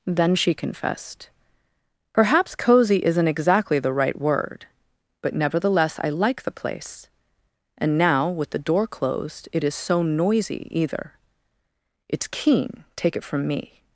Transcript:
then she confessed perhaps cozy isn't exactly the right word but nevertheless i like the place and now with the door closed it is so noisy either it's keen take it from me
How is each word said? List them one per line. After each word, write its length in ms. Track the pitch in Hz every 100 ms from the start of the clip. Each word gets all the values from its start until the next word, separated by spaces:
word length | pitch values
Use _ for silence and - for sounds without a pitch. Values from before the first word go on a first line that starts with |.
then 300 | - 170 170
she 180 | 180 -
confessed 760 | 160 - - - - - - - _ _ _ _ _ _ _ _
perhaps 420 | - 208 311 381
cozy 500 | - - 247 226 196
isn't 220 | - 170 165
exactly 520 | 156 156 196 202 147
the 140 | 135
right 260 | 135 135 -
word 460 | 143 147 - - - _ _ _ _ _
but 120 | 143
nevertheless 680 | 151 147 170 196 190 160 -
i 100 | 151
like 340 | 151 214 269
the 80 | -
place 560 | - - - - - - _ _ _ _ _ _ _
and 200 | 151 151
now 320 | 175 135 160
with 200 | 170 147
the 100 | -
door 280 | 147 175 220
closed 600 | - 131 - 151 - -
it 120 | 165
is 120 | 147
so 280 | - - 175
noisy 640 | 165 151 180 220 196 - -
either 420 | - 160 - - _ _ _ _ _ _ _ _ _ _
it's 180 | - -
keen 560 | - - 220 - - -
take 200 | - 170
it 80 | -
from 240 | - 143 143
me 360 | 143 - _ _